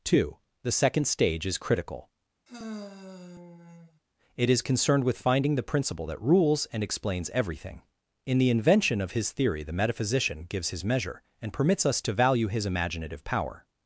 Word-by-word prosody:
Two, - - +2 0.3
The - - -2
second - - +2
stage 80 +1 +1
is 95 -3 -1
critical. - - -4 2.3
It 120 0 +1
is 125 -1 +4
concerned 135 +1 +2
with 125 -1 -1
finding 135 +3 +2
the 125 - -4
principle 90 - -2
that 80 - -8
rules 150 - +4
and 110 -2 -4
explains 95 -4 -3
everything. 95 -11 -5 0.4
In 130 -1 +1
the 130 -1 +4
invention 125 - +4
of 95 -2 -4
his 115 -3 -2
theory 125 - -1
the 80 +3 -8
metaphysician 110 - -1
gives 95 -4 -3
his 90 -2 -8
measure, 125 +5 -2 0.2
and 110 -3 -9
permits 170 +7 +2
us 140 -5 +2
to 110 - -3
value 125 -1 +3
his 105 +1 -3
imaginative 85 -4 -4
power. - - -5
115 Hz, 160 wpm, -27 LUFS, 90-130 Hz, 2.3 s, is